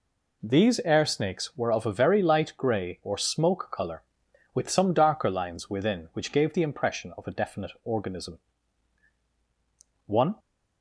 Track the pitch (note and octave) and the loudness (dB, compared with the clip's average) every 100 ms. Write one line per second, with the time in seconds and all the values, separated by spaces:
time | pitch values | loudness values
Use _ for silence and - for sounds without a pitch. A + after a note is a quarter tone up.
0 | _ _ _ _ A2 F#3 A3+ A#3+ E3+ D#3 | _ _ _ _ 2 6 6 4 4 4
1 | D3+ - G2+ - - - A#2 A2 A2+ G2 | 2 -2 -4 -6 -12 -4 0 0 0 2
2 | C#3 G#3 E3+ D#3 D#3 - C3 G#2+ F2+ F2+ | 4 4 4 2 0 -2 0 0 -2 -8
3 | G2+ G2+ - - E3 F#3 - - F2+ D#2+ | -8 -4 -4 0 0 0 -6 -6 -6 -8
4 | _ _ _ _ _ - - - F#3+ D#3 | _ _ _ _ _ -6 0 2 2 4
5 | D#3 D3 A2 F#2 F2 E2+ - G2 G#2 F2+ | 2 2 -2 -2 -6 -10 -8 -2 -2 -4
6 | E2 - - C#3+ D#3 F3+ D#3 - A2 - | -8 -10 -2 0 0 0 -2 -2 -4 -4
7 | F#2 - - F#2+ G#2 - F#2 - - A2+ | -12 -12 -10 -6 -6 -6 -10 -10 -6 -4
8 | G2 F2+ E2+ E2+ _ _ _ _ _ _ | -4 -10 -12 -16 _ _ _ _ _ _
9 | _ _ _ _ _ _ _ _ _ _ | _ _ _ _ _ _ _ _ _ _
10 | - G#2 D3 A3 _ _ _ _ | -2 2 2 -2 _ _ _ _